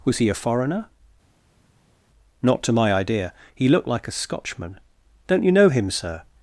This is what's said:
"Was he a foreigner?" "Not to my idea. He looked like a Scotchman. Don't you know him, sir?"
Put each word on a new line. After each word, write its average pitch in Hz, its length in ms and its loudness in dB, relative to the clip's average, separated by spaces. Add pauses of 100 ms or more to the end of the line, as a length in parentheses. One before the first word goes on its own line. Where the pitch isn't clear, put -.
"Was 127 140 0
he 113 120 2
a 98 40 0
foreigner?" 131 560 -4 (1500)
"Not 123 200 2
to 123 100 -2
my 113 200 2
idea. 95 400 -2 (200)
He 131 160 0
looked 175 180 2
like 117 200 -6
a - 100 -10
Scotchman. - 640 -12 (480)
Don't 180 160 2
you 185 80 4
know 196 180 6
him, 113 220 0
sir?" 82 320 -8 (200)